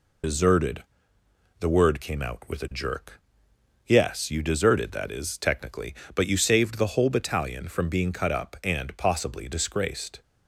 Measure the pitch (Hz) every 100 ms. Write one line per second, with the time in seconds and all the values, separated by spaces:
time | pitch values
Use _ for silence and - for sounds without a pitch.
0 | _ _ 80 73 90 90 69 - - _
1 | _ _ _ _ _ _ 85 87 85 73
2 | - 76 62 57 - - 67 64 65 -
3 | - - _ _ _ _ _ _ - 117
4 | 80 - - 78 78 78 104 113 57 50
5 | 50 65 76 - - - - - 58 -
6 | - - 92 98 - 113 117 113 107 -
7 | 131 127 - 82 71 62 - - 87 92
8 | 90 87 90 69 - - 98 78 67 -
9 | 98 87 69 - - 82 - 101 92 -
10 | - - _ _